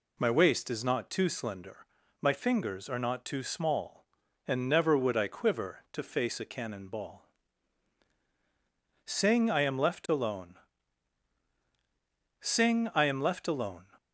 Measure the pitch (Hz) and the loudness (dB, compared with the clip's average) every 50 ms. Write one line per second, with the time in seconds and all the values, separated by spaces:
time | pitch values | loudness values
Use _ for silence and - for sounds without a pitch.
0 | _ _ _ _ 131 117 117 143 180 165 123 - - - 120 110 117 127 127 120 | _ _ _ _ 0 2 6 6 6 6 4 2 -2 -4 -6 -2 0 -2 -2 -2
1 | 101 _ - - 190 170 - - - 113 98 92 87 95 - - - _ _ _ | -4 _ -2 0 0 0 0 -4 -6 -6 -6 -6 -12 -16 -18 -20 -20 _ _ _
2 | _ _ _ _ - 143 139 - - 247 254 220 139 104 95 95 - - 131 123 | _ _ _ _ 2 2 2 2 0 0 0 0 0 -2 -6 -6 -8 -6 -4 -2
3 | 123 120 127 123 _ - 143 135 127 - - - 165 160 147 110 87 - - - | -2 -2 -2 -4 _ -8 -6 -6 -6 -6 -6 -4 -2 0 0 -2 -4 -6 -14 -20
4 | _ _ _ _ _ _ _ _ _ - 131 127 127 127 143 165 165 160 151 135 | _ _ _ _ _ _ _ _ _ -4 -2 -2 0 2 2 2 4 4 4 4
5 | 127 127 113 113 104 98 - - - 226 165 117 101 92 - - _ _ - - | 4 2 2 2 0 0 -4 0 0 0 0 0 -4 -6 -8 -14 _ _ -10 -10
6 | 139 - - 147 123 117 - - 110 - - - 117 110 104 98 98 95 107 107 | -10 -4 -2 -2 -2 -2 -2 -6 -10 -8 -8 -8 -8 -8 -8 -10 -10 -8 -8 -8
7 | 98 85 - 98 _ _ _ _ _ _ _ _ _ _ _ _ _ _ _ _ | -8 -8 -12 -18 _ _ _ _ _ _ _ _ _ _ _ _ _ _ _ _
8 | _ _ _ _ _ _ _ _ _ _ _ _ _ _ _ _ _ _ _ _ | _ _ _ _ _ _ _ _ _ _ _ _ _ _ _ _ _ _ _ _
9 | _ - - - - 202 233 240 226 226 175 147 143 139 135 131 139 160 - - | _ -8 -4 0 2 4 4 4 4 4 2 2 2 2 2 2 2 0 0 -2
10 | - - 160 139 123 110 104 95 90 87 90 - _ _ _ _ _ _ _ _ | -2 0 0 2 2 -2 -2 -4 -10 -14 -20 -20 _ _ _ _ _ _ _ _
11 | _ _ _ _ _ _ _ _ _ _ _ _ _ _ _ _ _ _ _ _ | _ _ _ _ _ _ _ _ _ _ _ _ _ _ _ _ _ _ _ _
12 | _ _ _ _ _ _ _ _ - - - - 226 233 233 233 233 214 - 156 | _ _ _ _ _ _ _ _ -8 -2 2 4 4 4 4 2 0 0 2 2
13 | 147 143 139 135 139 175 185 - - - 156 135 113 101 90 87 90 _ - _ | 2 4 2 2 0 0 0 0 -4 -4 -2 -2 -2 -4 -6 -10 -18 _ -20 _
14 | _ _ | _ _